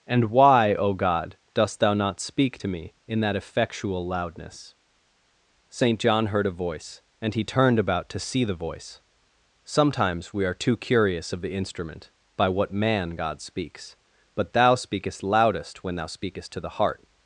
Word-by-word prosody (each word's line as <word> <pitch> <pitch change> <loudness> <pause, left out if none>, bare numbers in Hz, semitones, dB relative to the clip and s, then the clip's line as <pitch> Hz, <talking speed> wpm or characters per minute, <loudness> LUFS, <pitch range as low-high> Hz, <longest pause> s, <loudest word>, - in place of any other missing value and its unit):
And 120 -1 +3
why, 125 -2 +7
O 100 0 +1
God, 90 -4 -1 0.2
dost - - +1
thou 105 - +4
not 100 -3 -1
speak 135 -3 -1
to 100 - -6
me, 90 -2 -8
in 110 -1 -2
that 105 -2 0
effectual 90 0 -3
loudness? 90 -2 -8 0.9
Saint 115 -5 +1
John 110 0 +3
heard 100 -1 0
a 90 -2 -4
voice, 85 - -8 0.2
and 110 -2 -3
he 110 - -1
turned 130 -3 +4
about 105 - 0
to - - -7
see 130 -1 0
the 100 -4 -3
voice: 80 -1 -10 0.6
sometimes 115 - +1
we 100 -2 -1
are 90 0 -1
too 125 -3 0
curious 100 -8 +1
of 90 - -5
the - - -6
instrument 90 -4 -8 0.2
by 100 - +3
what 95 +1 -1
man 100 -5 -1
God 80 -3 -5
speaks; - - -10 0.4
but - - -3
thou 125 +1 +7
speakest 105 -6 -6
loudest 110 +2 +2
when 95 -2 -5
thou 85 -2 -5
speakest 80 - -10
to - - -8
the - - -10
heart. - - -1
100 Hz, 175 wpm, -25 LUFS, 90-115 Hz, 0.9 s, why